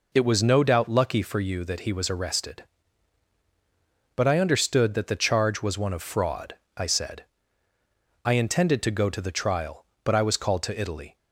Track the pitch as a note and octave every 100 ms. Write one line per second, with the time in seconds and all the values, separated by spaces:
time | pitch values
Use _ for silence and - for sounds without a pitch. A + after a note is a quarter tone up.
0 | _ C3+ A#2+ G#2+ A#2 C3 C3+ A#2+ A2+ A#2
1 | - A2+ F#2+ G#2 F#2+ F2+ F2 F2 - F#2
2 | F#2 F#2 F2+ - - - - _ _ _
3 | _ _ _ _ _ _ _ _ _ _
4 | _ - B2+ D#3 F#3 C#3+ - C3+ A2+ G#2+
5 | G2+ G#2 - A2+ G#2+ G#2 G#2 G2 G#2 F2
6 | - - F2 G#1+ - - _ - F2 -
7 | - - - _ _ _ _ _ _ _
8 | _ _ A#2+ B2 A#2 - F3+ C3+ A#2 G#2
9 | G2+ F#2+ F#2+ - G#2+ F2+ D#2 - _ _
10 | - G#2+ A2 - - F#2 - G2+ G2+ D2+
11 | C#2+ _ _